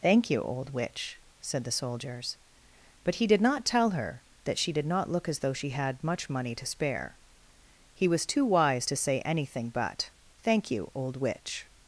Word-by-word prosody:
"Thank 230 +6 +7
you, - - +3
old 130 +2 -5
witch," 120 -3 -4 0.2
said 140 - -2
the 120 - -7
soldiers. 120 0 -3 0.7
But 175 - +1
he 230 +4 +2
did 210 -1 +7
not 255 +1 +4
tell 230 -2 +5
her 130 -7 -4 0.2
that - - -2
she 175 - +2
did 150 -2 0
not 185 +4 0
look 175 0 -1
as 155 -4 -1
though 135 0 0
she 145 +2 -4
had 135 0 -3
much 170 +2 -2
money 125 -4 -3
to 135 - -9
spare. - - -2 0.8
He 185 - +3
was 170 -3 +3
too 285 -2 +3
wise 150 - +5
to 140 - 0
say 135 -1 +2
anything 140 -6 -2
but, - - -2 0.3
"Thank 225 -3 +3
you, - - -3
old 130 -1 -4
witch." 135 0 -4
145 Hz, 190 wpm, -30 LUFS, 130-180 Hz, 0.8 s, Thank